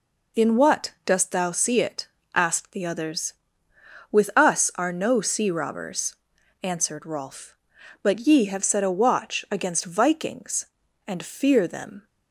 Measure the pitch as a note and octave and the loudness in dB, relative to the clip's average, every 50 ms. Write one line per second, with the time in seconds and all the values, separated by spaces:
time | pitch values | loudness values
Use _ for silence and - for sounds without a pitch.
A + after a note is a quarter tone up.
0 | _ _ _ _ _ _ _ A3+ A3 A3+ A3+ A#3 C#4 D4+ G#3+ - - - _ _ | _ _ _ _ _ _ _ 2 2 4 4 6 6 6 4 2 -2 -14 _ _
1 | _ - F#3 F#3 - - - F3+ F3+ F3 F3 - - - B3 A3 E3 - - - | _ 0 0 0 0 -2 -2 -2 -2 -2 -2 -2 -2 2 2 0 0 0 -4 -10
2 | - _ _ _ _ _ - F3+ F3 E3 E3 - - _ _ G3+ F3 E3+ E3+ E3 | -14 _ _ _ _ _ 0 0 0 0 -2 -4 -6 _ _ -8 -8 -6 -6 -6
3 | D#3+ D#3+ D#3+ F3 - - _ _ _ _ _ _ _ _ _ _ _ - - - | -6 -6 -6 -8 -8 -8 _ _ _ _ _ _ _ _ _ _ _ -20 -20 -20
4 | - _ - G#3 G3+ - - C4 D4+ C#4+ A3 - - - - - F3 F3+ F3 F3 | -12 _ 2 2 2 4 4 4 4 4 4 2 -2 -2 -2 -4 -6 -6 -4 -4
5 | F#3+ A3+ C4 A3+ - - - - G#3+ G3+ E3+ E3 C#3+ C3 - E2+ E2 D#2+ - - | 0 0 0 0 0 -2 -2 0 0 -2 0 -2 -4 -6 -6 -10 -12 -8 -8 -6
6 | - - - _ _ _ _ _ _ _ _ _ - F#3 F3 E3 - - D#3 - | -6 -6 -8 _ _ _ _ _ _ _ _ _ -6 -6 -4 -4 -4 -4 -4 -12
7 | - D#3+ D#3+ C#3+ C3+ C3+ - - - - _ _ _ _ _ _ - - - _ | -10 -8 -8 -8 -8 -10 -14 -18 -20 -20 _ _ _ _ _ _ -20 -20 -20 _
8 | _ G#3 F#3+ A3 A#3 D4 D#4 C#4 G#3 - G3 F#3+ - - - G#3 G3 F#3+ F3+ F3+ | _ -2 -2 2 4 6 6 6 4 2 -2 -4 -2 0 0 0 0 0 2 2
9 | A#3 B3+ G3+ C#3 - - - - - _ G#3 G3 - F#3 E3+ - - F3+ E3 G3+ | 2 2 2 0 -2 -6 -8 -8 -6 _ -6 -4 -4 -4 -4 -4 -6 -2 0 2
10 | A#3 D4+ D#4 - - - - - - - - - - _ _ _ _ _ _ _ | 4 4 2 0 -4 -10 -10 -12 -12 -8 -8 -8 -8 _ _ _ _ _ _ _
11 | _ - F#3+ E3+ - - - - - C#4 C#4+ A#3 F3+ D#3+ - C3 - - - G3+ | _ -10 -10 -10 -10 -14 -6 -2 2 4 4 4 2 0 -6 -12 -14 -14 -16 -20
12 | _ _ _ _ _ _ | _ _ _ _ _ _